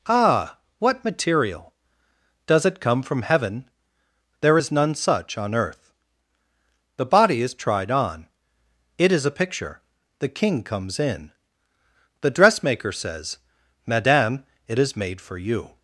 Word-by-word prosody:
'Ah! 225 -1 +3 0.2
what 260 +2 +1
material! 160 - -1 0.7
Does 160 +3 +4
it 190 0 +1
come 120 +2 0
from 135 -1 -4
heaven? 130 -6 -1 0.7
There 155 +2 +6
is 160 -3 +1
none 150 +1 +2
such 150 - -1
on 105 +1 -5
earth.' 115 -2 -4 1.0
The 130 - -3
body 195 - +5
is 125 0 -3
tried 105 -3 -3
on; 90 -13 -2 0.7
it 185 +2 +4
is 155 -6 +2
a 145 - +1
picture. 185 +5 -5 0.4
The - - -2
king 185 - -2
comes 95 0 -7
in. 100 - -4 0.9
The - - +2
dressmaker - - +4
says, - - -8 0.5
'Madame, 130 +3 +2 0.2
it 115 +2 -5
is 135 -2 +1
made 95 -2 -6
for 95 -1 -13
you. 105 +3 -5
135 Hz, 135 wpm, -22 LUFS, 110-160 Hz, 1.0 s, There